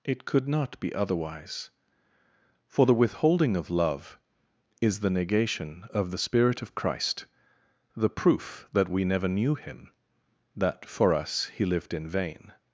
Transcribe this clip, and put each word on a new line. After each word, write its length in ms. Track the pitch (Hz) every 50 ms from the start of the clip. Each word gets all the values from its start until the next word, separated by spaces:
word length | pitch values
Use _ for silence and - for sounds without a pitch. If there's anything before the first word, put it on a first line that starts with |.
| _
It 220 | - 131 127 -
could 220 | - - 139 131
not 320 | 139 147 156 143 - - -
be 140 | - 87 -
otherwise. 760 | - 101 98 95 85 80 78 78 78 78 - - - - - _ _ _ _ _ _ _ _ _ _ _ _ _ _ _ _ _ _ _
For 180 | _ - - 131
the 80 | 123 123
withholding 600 | 113 120 110 - - - 156 175 170 160 127 98
of 140 | 90 78 -
love 480 | 87 85 85 80 71 71 - - - _ _ _ _ _ _ _ _ _ _ _ _ _
is 200 | 117 110 95 104
the 80 | 101 98
negation 800 | 92 92 90 87 104 107 117 110 - - 87 76 78 87 90 -
of 200 | - 104 95 90
the 60 | 90
spirit 440 | 90 - - - 120 120 123 120 -
of 120 | 113 - _
Christ, 520 | - - 90 67 - - - - - - _ _ _ _ _ _ _ _ _ _ _ _ _ _
the 140 | 113 110 104
proof 580 | - - - - - - - - - - - _
that 160 | - 101 95
we 160 | - 87 95 95
never 240 | 92 95 95 95
knew 280 | 92 92 101 113 139 151
Him, 360 | - - - - - 92 - _ _ _ _ _ _ _ _ _ _ _ _ _
that 300 | - 95 90 - - -
for 280 | - - - 113 95 82
us 320 | 76 76 - - - -
He 200 | - - - 104
lived 260 | 90 87 85 - -
in 160 | - 80 80
vain. 460 | 80 87 95 92 82 78 - - - - _ _ _